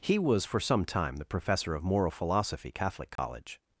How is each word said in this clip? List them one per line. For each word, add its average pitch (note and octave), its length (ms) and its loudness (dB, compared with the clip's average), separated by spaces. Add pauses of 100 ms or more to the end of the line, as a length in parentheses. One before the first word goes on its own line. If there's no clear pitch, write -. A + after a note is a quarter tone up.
He G#3 140 4
was C3+ 280 4
for - 140 0
some A2 240 2
time D2 340 0
the D2 80 -6
Professor F2+ 500 -2
of D#2 80 -4
Moral F#2+ 260 2
Philosophy F2 640 -2
Catholic - 400 -4
College. A#1+ 500 -8 (180)